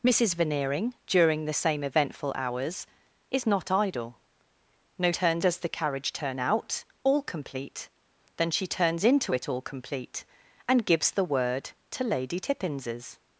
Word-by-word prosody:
Missus 240 -5 +5
Veneering, 155 - 0
during 160 -4 +4
the 155 - -2
same 150 -1 +1
eventful 140 0 0
hours, 130 +6 -3 0.4
is 265 -1 -1
not 200 -4 +1
idle. 185 - 0 0.8
No 180 -1 +3
turns 170 0 +2
does 180 0 +3
the 170 - -4
carriage 145 -4 -2
turn 135 -3 -4
out, 205 - 0 0.2
all 275 +2 +4
complete, 140 - -8 0.5
than 165 0 +1
she 185 +3 +1
turns 170 -1 +1
into 255 - +5
it, 125 0 -1
all 125 0 -2
complete, 130 -1 -7 0.4
and 250 -3 +4
gives 165 -2 +5
the 195 - +1
word 130 -4 -1 0.2
'To 255 - -2
Lady 175 - -1
Tippins's. 140 - -4
165 Hz, 150 wpm, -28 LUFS, 135-190 Hz, 0.8 s, Missus